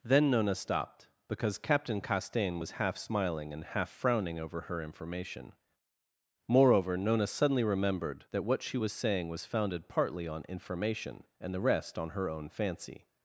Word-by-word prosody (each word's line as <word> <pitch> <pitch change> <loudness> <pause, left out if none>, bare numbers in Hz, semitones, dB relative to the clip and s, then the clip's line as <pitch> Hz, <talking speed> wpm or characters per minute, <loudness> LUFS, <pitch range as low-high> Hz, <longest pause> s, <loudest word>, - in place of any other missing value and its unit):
Then 140 +3 +6
Nona 105 -5 +3
stopped, - - -3 0.2
because 105 -2 -1
Captain 145 -9 +1
Castaigne 100 -5 -1
was 85 -1 -5
half - - -1
smiling 85 -8 -2
and 80 +2 -9
half - - -2
frowning 105 -10 0
over 80 +1 -6
her 85 +1 -5
information. 85 +3 -8 0.9
Moreover, 115 -8 +7
Nona 105 +2 +2
suddenly 135 -1 +3
remembered 95 -4 0
that - - -2
what - - +1
she - - -3
was 110 -4 0
saying 100 -7 0
was 85 0 -6
founded 95 -7 -2
partly 85 -2 0
on 80 0 -6
information 95 +4 -4
and 90 +1 -6
the 95 - -2
rest - - +1
on 80 0 -3
her 95 -1 -2
own 80 -1 -7
fancy. - - -5
95 Hz, 165 wpm, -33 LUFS, 85-110 Hz, 0.9 s, Moreover